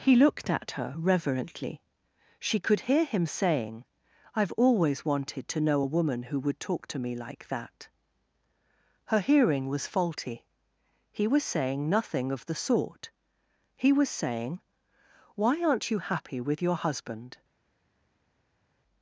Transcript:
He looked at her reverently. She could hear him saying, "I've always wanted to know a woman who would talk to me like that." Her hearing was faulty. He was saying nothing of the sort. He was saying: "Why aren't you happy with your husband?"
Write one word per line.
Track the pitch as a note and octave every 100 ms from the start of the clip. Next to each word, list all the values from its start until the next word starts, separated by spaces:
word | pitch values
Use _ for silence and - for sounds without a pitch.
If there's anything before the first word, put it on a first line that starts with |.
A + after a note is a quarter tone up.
He | -
looked | A#3+ D4 - -
at | E3+ -
her | - B2 C#3+
reverently. | E3 F#3 D3 C3 E3 - - D3+ _ _ _ _ _ _
She | - G#3+
could | - G#3 -
hear | C#4+
him | D#4+ G3 E3+
saying, | - F#3 D3 A2 A2+ - _ _ _ -
"I've | - F#3+
always | - B3+ A3+ D#3 C3+
wanted | D#3 C#3+ C3+ - -
to | D#3+
know | D#3 D3
a | C#3
woman | D#3+ D#3+ A#2+ A#2+
who | C#3+
would | C#3+ C#3
talk | - F#3 -
to | C#3
me | B2 A#2+
like | A#2 - -
that." | B2 A#2 _ - _ _ _ _ _ _ _ _ _ _ _ -
Her | G#3+
hearing | F#3 D4 A3 C#3 C3+
was | C#3 -
faulty. | F#3+ F3 D#3 - A#2 _ _ _ _ _ _ _
He | - G#3+
was | C#4+
saying | - E3 C3 C#3 D3
nothing | G3+ - C#3 B2+
of | C3+ -
the |
sort. | D#3+ - A3+ A#2 - - _ _ _ _ _ _ _
He | C4+
was | C#4 C#4
saying: | - C#3+ A#2 A#2+ F3+ _ _ _ _ _ _ _ -
"Why | G#3+ D#4+
aren't | E4+ A#3+ -
you | G#3
happy | - E3 - B2+
with | B2 D3
your | F3 F3
husband?" | D#3+ C#3 - A2 B2 - _ _ _ _ _ _ _ _ _ _ _ _ _ _ _ _